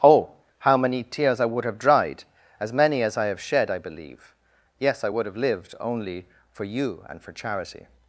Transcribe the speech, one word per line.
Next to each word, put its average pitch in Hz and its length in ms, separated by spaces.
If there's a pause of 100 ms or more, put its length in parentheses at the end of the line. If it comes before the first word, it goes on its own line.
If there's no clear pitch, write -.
Oh! 143 300 (260)
how 135 180
many 127 260
tears 131 360
I 123 60
would 117 180
have 110 140
dried 113 460 (360)
as 110 140
many 143 300
as 110 140
I 110 80
have 101 140
shed 131 300
I 95 80
believe! 80 560 (460)
Yes, 135 240
I 107 60
would 107 180
have 98 100
lived 113 420
only 95 480 (240)
for - 140
you 107 460
and 82 120
for 85 120
charity. 98 520 (220)